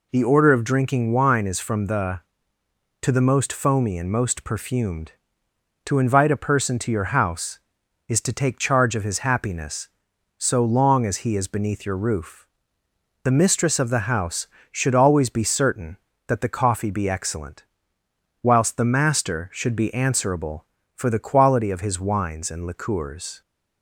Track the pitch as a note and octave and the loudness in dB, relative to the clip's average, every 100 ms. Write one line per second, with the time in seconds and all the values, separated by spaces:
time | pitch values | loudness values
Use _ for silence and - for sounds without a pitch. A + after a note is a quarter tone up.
0 | _ B2+ A#2 D3 D3+ B2+ A2 C3 C3+ C3 | _ 0 4 6 6 4 2 0 0 0
1 | A2+ A#2+ C3+ A#2+ G2 F2+ - G#2+ G2+ G#2+ | 2 2 4 2 0 -4 -4 -2 0 -2
2 | F#2+ F#2 _ _ _ _ _ _ _ _ | -2 -6 _ _ _ _ _ _ _ _
3 | - B2+ B2+ C3+ - - C#3+ C3+ A#2 F2 | 0 2 4 2 0 -2 0 2 0 -2
4 | F2+ A2 B2 - - G#2+ - B2+ A2 D#2+ | -2 -2 -2 -4 -6 -8 -4 -4 -2 -4
5 | D#2+ _ _ _ _ _ _ _ - C#3 | -10 _ _ _ _ _ _ _ -2 0
6 | B2+ C#3 D3+ C#3 - C#3+ - B2 - A2 | 4 4 4 0 0 0 0 -4 -2 -2
7 | F#2 C#3 G2 E2+ - - _ _ _ _ | 0 0 0 -4 -10 -14 _ _ _ _
8 | - A#2+ - - C#3+ - - C3+ B2 A2+ | -4 -4 -4 -4 -4 -4 0 2 2 0
9 | G#2 F#2+ C3 B2 G#2+ E2+ D2+ - - _ | -4 -4 -2 -2 -2 -8 -8 -12 -14 _
10 | _ _ _ _ - B2+ A#2+ A#2+ C#3 C3+ | _ _ _ _ -2 0 2 2 4 2
11 | A2 F2+ A#2+ G2+ F#2+ G#2 G#2 G2+ - F#2+ | 0 -2 -2 -2 -4 -4 -4 -4 -4 -4
12 | A2+ G2+ D#2+ - _ _ _ _ _ _ | -2 -2 -6 -20 _ _ _ _ _ _
13 | _ _ C3 C3+ F#3+ - E3 - A#2+ B2 | _ _ 0 4 4 2 0 0 0 -2
14 | G2 A#2 E2+ - - _ _ - C#3 B2 | 0 -2 -2 -6 -12 _ _ -4 2 6
15 | C#3 D3 B2 A2+ G#2+ - C3+ G#2+ E2 F2+ | 6 6 2 0 -2 0 0 0 -10 -14
16 | _ _ - A#2 A#2+ - B2 A2 A2 G2 | _ _ -6 -4 -4 0 0 0 -4 -2
17 | G2 F#2 - E2 C#2+ - _ _ _ _ | -2 -2 -4 -8 -12 -18 _ _ _ _
18 | _ _ _ _ A#2+ A#2+ A2 - A#2+ C3 | _ _ _ _ 4 4 4 0 0 2
19 | D3+ D3 - D#2+ F2 - B2+ A2 A2 B2 | 2 0 -4 -6 -8 -6 -4 -2 -2 -2
20 | C3 B2 G2+ F2 D#2+ D#2 _ _ _ - | -2 -2 -2 -4 -6 -10 _ _ _ -6
21 | B2+ A2 - C#3 C3+ B2+ G#2+ F#2 G#2 F2+ | -2 -2 0 4 4 4 0 -4 -4 -4
22 | F#2+ G#2 F2 D#2 D#2+ E2 F2 F2+ - F#2+ | -2 -2 -2 -6 -10 -8 -8 -8 -4 -4
23 | C#2+ D#2 - - _ _ _ _ | -4 -10 -14 -16 _ _ _ _